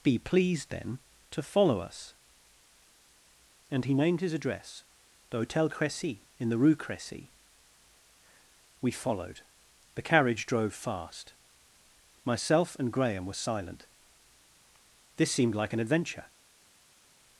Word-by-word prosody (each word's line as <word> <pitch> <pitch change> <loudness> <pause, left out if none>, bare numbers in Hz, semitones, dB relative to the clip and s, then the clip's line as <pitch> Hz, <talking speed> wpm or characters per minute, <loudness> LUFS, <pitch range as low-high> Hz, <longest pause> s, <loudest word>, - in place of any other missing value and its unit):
"Be 135 -6 +5
pleased, 180 0 +2
then, 115 +4 -8 0.3
to 160 - -4
follow 160 - +4
us." 85 - -11 1.5
And 130 -3 -1
he 140 - +2
named 160 +6 +3
his 185 -4 -1
address: 140 -6 -5 0.5
"The 115 -2 -2
Hôtel 160 +5 +1
Crécy, 140 -9 -3
in 120 -3 -1
the 115 - +1
Rue 150 +6 +7
Crécy." - - -10 1.5
We - - +1
followed; - - -5 0.5
the - - -6
carriage 135 -9 +5
drove 110 -6 0
fast; - - -8 0.9
myself 155 - +3
and 125 -5 -1
Graham 110 -7 0
were 95 - -8
silent. 105 -7 -5 1.3
This 160 - +4
seemed 120 -5 +3
like 105 +1 -2
an 115 - 0
adventure. 155 +8 0
130 Hz, 115 wpm, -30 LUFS, 115-160 Hz, 1.5 s, Rue